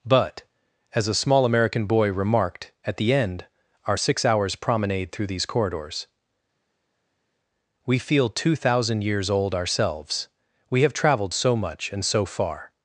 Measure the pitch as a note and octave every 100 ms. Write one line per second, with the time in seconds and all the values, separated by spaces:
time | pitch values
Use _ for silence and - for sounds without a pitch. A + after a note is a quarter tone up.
0 | A2 B2+ E2 - _ _ _ _ _ A#2+
1 | G#2 G2+ C#3 C3+ B2 A#2 A2+ A#2 G#2 A2+
2 | G#2 F#2 G2 A2+ F2+ - - _ - G2
3 | A2 C#3 G#2 F2+ - _ _ _ - G2
4 | - G#2 B2+ A2 G2 - - A2+ G2+ F#2+
5 | F#2 - G2+ F#2 - B2 G2 E2+ D2+ -
6 | - _ _ _ _ _ _ _ _ _
7 | _ _ _ _ _ _ _ _ - B2
8 | - D3 A#2+ - E3+ D#3 B2+ B2 A2+ A2
9 | G#2 G#2 F#2+ G2+ G2 F#2 F2 - G2+ D#2
10 | D2+ - - _ _ _ _ B2+ C#3+ -
11 | D#3 B2+ G2 - B2+ A#2 F2+ D2+ - G2+
12 | - A#2 G2 - F#2 D2+ - _